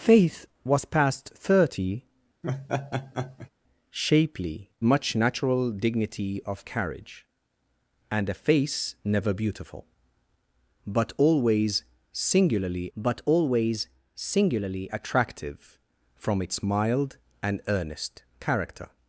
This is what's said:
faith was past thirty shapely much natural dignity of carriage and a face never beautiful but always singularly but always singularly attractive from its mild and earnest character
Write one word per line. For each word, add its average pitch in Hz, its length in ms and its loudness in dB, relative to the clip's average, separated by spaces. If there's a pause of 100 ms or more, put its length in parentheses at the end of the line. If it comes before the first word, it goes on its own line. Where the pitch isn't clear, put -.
faith 208 460 6 (160)
was 139 200 2
past 143 520 0
thirty 127 720 0 (1800)
shapely 101 800 0 (120)
much 127 320 2
natural 127 560 0
dignity 104 760 -2
of 101 200 -8
carriage - 600 -8 (840)
and 104 180 0
a 98 60 -4
face - 720 0
never 104 280 0
beautiful - 540 -6 (1040)
but 110 300 -2
always 113 680 2 (280)
singularly 98 840 0
but 117 280 -2
always 123 640 2 (260)
singularly 101 800 -2
attractive - 840 -4 (380)
from 98 260 -2
its - 220 -6
mild 113 540 0 (260)
and 101 240 -2
earnest 85 560 -4 (160)
character - 480 -4 (220)